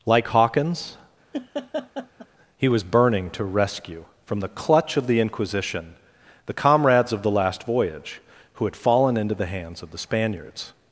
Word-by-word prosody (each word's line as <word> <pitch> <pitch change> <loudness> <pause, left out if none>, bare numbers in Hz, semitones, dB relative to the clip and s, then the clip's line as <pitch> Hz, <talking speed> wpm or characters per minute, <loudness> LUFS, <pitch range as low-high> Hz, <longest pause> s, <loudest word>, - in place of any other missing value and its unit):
Like 115 0 +4
Hawkins, 125 +9 +1 1.6
he 135 - +1
was 115 -5 +2
burning 105 -3 +3
to 105 - -5
rescue 100 -4 -3 0.2
from 105 - -5
the 95 -1 -5
clutch 155 0 +2
of 135 -3 -1
the 115 -2 +3
Inquisition 100 -6 -3 0.5
the - - -7
comrades 130 -5 +5
of 110 -2 -3
the 105 - +1
last 95 -2 0
voyage 120 0 -3 0.3
who - - -5
had - - -3
fallen 125 0 +3
into 105 0 -2
the 105 - -4
hands 85 -2 -9
of 85 - -15
the 85 - -16
Spaniards. 110 -3 -4
110 Hz, 155 wpm, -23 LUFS, 95-125 Hz, 1.6 s, comrades